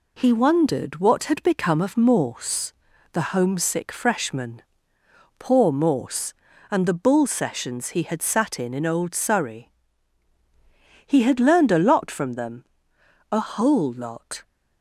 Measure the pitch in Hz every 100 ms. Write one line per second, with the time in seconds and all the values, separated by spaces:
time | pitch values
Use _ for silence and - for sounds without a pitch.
0 | _ - 254 226 262 339 302 131 131 151
1 | 196 - - 302 359 330 - 156 196 -
2 | 233 233 127 120 - - - _ _ _
3 | _ 175 156 190 185 185 - - - -
4 | - 160 - 139 120 120 _ _ _ _
5 | _ _ _ _ - 262 190 139 160 131
6 | - - - _ _ _ _ 202 185 175
7 | 254 294 285 - 131 - 139 123 - 180
8 | 156 170 - 226 220 - 120 131 165 170
9 | 175 - - 208 127 113 - _ _ _
10 | _ _ _ _ _ _ _ _ _ _
11 | _ 277 233 262 247 349 269 170 196 214
12 | - - 135 120 117 120 _ _ _ _
13 | _ _ _ 214 - - 247 277 143 123
14 | 120 113 _ - _ _ _ _